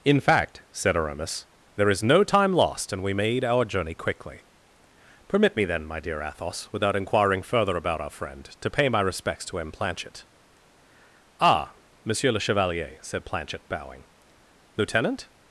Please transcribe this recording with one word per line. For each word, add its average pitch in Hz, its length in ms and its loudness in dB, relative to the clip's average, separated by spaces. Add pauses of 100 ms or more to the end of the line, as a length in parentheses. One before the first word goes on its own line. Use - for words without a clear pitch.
"In 143 160 6
fact," 131 520 2
said 90 260 0
Aramis, 76 480 -4 (300)
"there 101 140 2
is 98 140 0
no 147 200 6
time 196 300 4
lost - 380 2
and 92 120 -6
we 98 100 -2
made 110 300 0
our 123 220 2
journey 90 280 -4
quickly. - 480 -8 (840)
Permit 202 280 2
me, 107 80 2
then, 85 220 -2
my 80 140 -8
dear 78 220 -6
Athos, 82 500 -8
without 101 240 0
inquiring 98 480 2
further 101 340 0
about 82 240 -2
our 73 80 -8
friend, 69 360 -12 (140)
to 113 100 -4
pay 139 200 2
my 113 120 2
respects 92 440 -2
to 92 140 -8
M. 78 120 -8
Planchet." - 540 -8 (1120)
"Ah, 98 360 4 (280)
monsieur 113 280 2
le 107 80 0
chevalier," 87 600 0
said - 240 -8
Planchet, - 440 -8
bowing. 67 360 -10 (680)
"Lieutenant?" 113 540 0 (220)